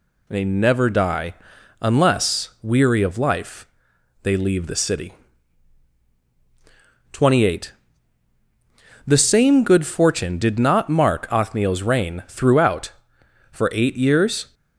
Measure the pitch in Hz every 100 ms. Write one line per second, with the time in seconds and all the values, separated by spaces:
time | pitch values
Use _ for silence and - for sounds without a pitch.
0 | _ _ _ 104 98 95 113 127 123 101
1 | 92 82 85 - - - - _ 113 120
2 | 180 98 - - - _ 110 123 135 113
3 | 95 98 143 98 82 - - _ _ _
4 | _ _ 101 95 98 92 85 - - 92
5 | 87 - _ _ _ _ _ _ _ _
6 | _ _ _ _ _ _ _ _ _ _
7 | _ - 135 131 104 85 - _ _ _
8 | _ _ _ _ _ _ _ _ _ -
9 | - 143 - 214 262 277 226 180 147 -
10 | 165 - 90 87 113 107 127 196 - 160
11 | 131 82 - 113 104 113 101 90 101 127
12 | 85 87 - - 127 131 156 82 - _
13 | _ _ _ _ _ - 110 110 127 123
14 | 131 151 208 - - _ _